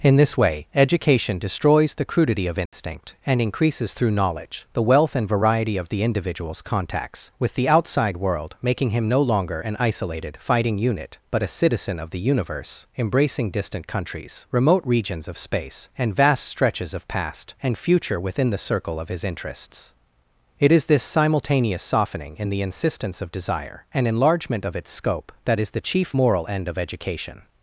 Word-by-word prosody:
In 140 Hz, -2 st, +8 dB
this 145 Hz, +1 st, +6 dB
way 85 Hz, -, +2 dB
education 135 Hz, -, +4 dB
destroys 150 Hz, -, +4 dB
the -, -, -3 dB
crudity 115 Hz, -, +1 dB
of 85 Hz, -, -5 dB
instinct, -, -, -6 dB
and 130 Hz, -2 st, +1 dB
increases 120 Hz, +1 st, +1 dB
through 110 Hz, -4 st, 0 dB
knowledge 90 Hz, -6 st, -3 dB
the -, -, 0 dB
wealth 135 Hz, +7 st, +5 dB
and 120 Hz, -6 st, -1 dB
variety 110 Hz, +1 st, +2 dB
of 90 Hz, -3 st, -5 dB
the 105 Hz, -1 st, -2 dB
individual's 90 Hz, -7 st, -3 dB
contacts -, -, -4 dB
with -, -, -2 dB
the 125 Hz, -, 0 dB
outside 150 Hz, -, +4 dB
world, 85 Hz, -4 st, -3 dB
making 125 Hz, 0 st, 0 dB
him 115 Hz, 0 st, 0 dB
no 130 Hz, +4 st, +4 dB
longer 100 Hz, -, 0 dB
an 105 Hz, +7 st, -5 dB
isolated 85 Hz, -10 st, -2 dB
fighting 115 Hz, -3 st, 0 dB
unit, 115 Hz, -1 st, -3 dB
but -, -, 0 dB
a -, -, 0 dB
citizen 85 Hz, -, +2 dB
of 80 Hz, 0 st, -10 dB
the 90 Hz, -, -6 dB
universe, 130 Hz, +6 st, -2 dB
embracing 125 Hz, 0 st, +2 dB
distant -, -, -3 dB
countries, -, -, -6 dB
remote 155 Hz, +10 st, +4 dB
regions 105 Hz, -, -1 dB
of -, -, -7 dB
space, 65 Hz, -, -2 dB
and 115 Hz, -6 st, -1 dB
vast 140 Hz, -1 st, +5 dB
stretches -, -, -1 dB
of -, -, -8 dB
past -, -, -5 dB
and 125 Hz, -4 st, -1 dB
future 175 Hz, -, +1 dB
within 115 Hz, +7 st, -1 dB
the 100 Hz, -, -1 dB
circle 80 Hz, -1 st, -2 dB
of 80 Hz, -, -8 dB
his 90 Hz, +1 st, -6 dB
interests. 90 Hz, -4 st, -6 dB, 0.7 s
It 140 Hz, +1 st, +5 dB
is 165 Hz, -4 st, +6 dB
this 150 Hz, -6 st, +5 dB
simultaneous 145 Hz, -, +2 dB
softening 75 Hz, +1 st, -1 dB
in 105 Hz, -1 st, -4 dB
the 100 Hz, 0 st, -2 dB
insistence 100 Hz, -, -1 dB
of 85 Hz, -, -8 dB
desire 85 Hz, -6 st, -5 dB
and 125 Hz, -2 st, +2 dB
enlargement 130 Hz, -, +2 dB
of -, -, -5 dB
its -, -, -5 dB
scope -, -, -2 dB
that 115 Hz, -, +2 dB
is 110 Hz, -3 st, -1 dB
the -, -, -5 dB
chief 185 Hz, -6 st, 0 dB
moral 125 Hz, -11 st, +2 dB
end 95 Hz, -3 st, -5 dB
of 85 Hz, +1 st, -6 dB
education. 90 Hz, -, -6 dB
115 Hz, 180 wpm, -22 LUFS, 95-135 Hz, 0.7 s, In